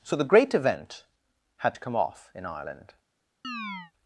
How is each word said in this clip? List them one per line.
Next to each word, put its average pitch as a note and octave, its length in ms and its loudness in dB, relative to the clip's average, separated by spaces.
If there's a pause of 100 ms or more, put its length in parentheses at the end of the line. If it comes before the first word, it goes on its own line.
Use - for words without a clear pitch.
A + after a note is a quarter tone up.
So - 120 -2
the D3 100 0
great A#3 300 6
event A#2 500 -2 (520)
had - 180 0
to - 60 -20
come B2 160 -6
off - 380 -2
in F#2 120 -14
Ireland. D2 480 -12 (1120)